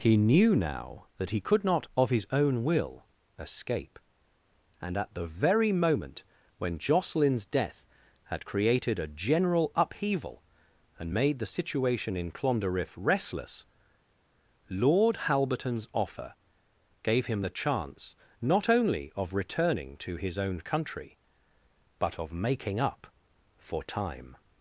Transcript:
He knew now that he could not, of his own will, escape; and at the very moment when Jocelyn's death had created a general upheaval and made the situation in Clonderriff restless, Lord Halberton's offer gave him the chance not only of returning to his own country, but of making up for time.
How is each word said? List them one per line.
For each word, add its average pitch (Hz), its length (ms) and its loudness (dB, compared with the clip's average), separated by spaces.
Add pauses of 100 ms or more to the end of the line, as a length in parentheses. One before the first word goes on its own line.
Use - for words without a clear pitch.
He 110 160 8
knew 160 380 6
now 65 500 -2 (120)
that 92 120 -4
he 110 100 -2
could 208 240 2
not, 180 220 2 (100)
of 127 140 4
his 113 220 2
own 135 320 2
will, 101 420 -2 (320)
escape; - 640 -6 (800)
and 90 160 -4
at 101 160 -4
the 85 140 -6
very 180 440 2
moment 151 520 0 (340)
when 85 220 -4
Jocelyn's 143 680 2
death - 400 -4 (380)
had - 240 -8
created 110 500 2
a 82 80 -2
general 156 680 0
upheaval 170 680 -2 (560)
and 85 180 -4
made 131 260 2
the - 160 -4
situation 127 600 0
in 87 160 -2
Clonderriff 98 640 0
restless, 104 680 -2 (1040)
Lord 160 560 2
Halberton's 131 680 0
offer 95 420 -4 (680)
gave 117 240 2
him 107 160 -2
the 95 80 -2
chance - 680 -4 (260)
not 175 280 2
only 190 460 2
of 92 180 -2
returning 95 680 -2
to 87 180 -6
his 90 200 -4
own 98 220 -2
country, - 600 -6 (840)
but - 180 -2
of 82 140 -6
making 107 480 -2
up - 260 -4 (480)
for - 260 -6
time. 67 540 -6 (260)